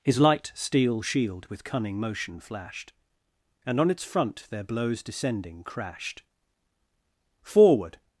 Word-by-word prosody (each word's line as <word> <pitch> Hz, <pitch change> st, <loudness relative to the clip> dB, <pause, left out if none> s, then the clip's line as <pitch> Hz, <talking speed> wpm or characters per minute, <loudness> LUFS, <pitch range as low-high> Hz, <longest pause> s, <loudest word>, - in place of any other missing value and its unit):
His 135 Hz, -2 st, +2 dB
light 150 Hz, 0 st, +5 dB
steel 125 Hz, -5 st, +1 dB
shield 105 Hz, -8 st, -2 dB
with 100 Hz, -1 st, -13 dB
cunning 105 Hz, -6 st, -5 dB
motion 105 Hz, -6 st, -6 dB
flashed, -, -, -12 dB, 0.7 s
And 125 Hz, +2 st, -1 dB
on 165 Hz, +4 st, +4 dB
its 185 Hz, -, -4 dB
front -, -, -3 dB
their 105 Hz, -2 st, -8 dB
blows 115 Hz, +2 st, -4 dB
descending 95 Hz, -10 st, -6 dB
crashed. -, -, -9 dB, 1.2 s
Forward! 140 Hz, -, +6 dB
115 Hz, 125 wpm, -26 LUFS, 100-135 Hz, 1.2 s, Forward